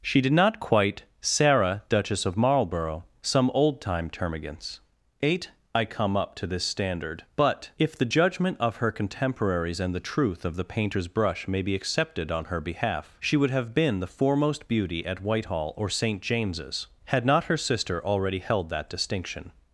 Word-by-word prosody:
She 140 - +4
did 130 +1 +3
not 200 +7 +6
quite 105 -2 +2 0.2
Sarah, 120 -10 +4
Duchess 105 -2 +1
of 95 - -1
Marlborough. 90 - +1 0.2
SOME 130 -2 +3
OLD 145 +1 +3
TIME 85 - -3
TERMAGANTS. 80 -3 -7 0.4
Eight 165 +6 +1 0.2
i 115 -1 +4
come 105 -2 -1
up 100 - -2
to - - -6
this 90 0 -3
standard, 90 -2 -3
but, - - +2
if 155 0 +1
the 130 -6 -1
judgment 180 +5 +3
of 115 -1 0
her 115 -2 +1
contemporaries 100 -6 -2
and 90 -1 -2
the 90 - -3
truth 105 - -1
of 85 -2 -5
the 90 - -3
painter's 100 -1 -2
brush 105 +4 -1
may 95 0 -1
be 100 +1 -1
accepted 95 - -1
on 80 -1 -3
her 85 -1 -4
behalf, 85 +2 -4
she - - +2
would 140 -2 +4
have 125 -4 -2
been 155 - +3
the 95 - -5
foremost 145 +5 +1
beauty 95 -7 -1
at 95 +2 -5
Whitehall 100 -8 -2
or 105 -2 -3
Saint 105 -3 0
James's 100 -8 -2 0.2
had 130 -2 0
not 145 +5 +5
her 165 - +1
sister 115 - -1
already 95 -1 0
held 90 -2 -1
that - - -4
distinction. - - -4
105 Hz, 180 wpm, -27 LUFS, 90-135 Hz, 0.4 s, not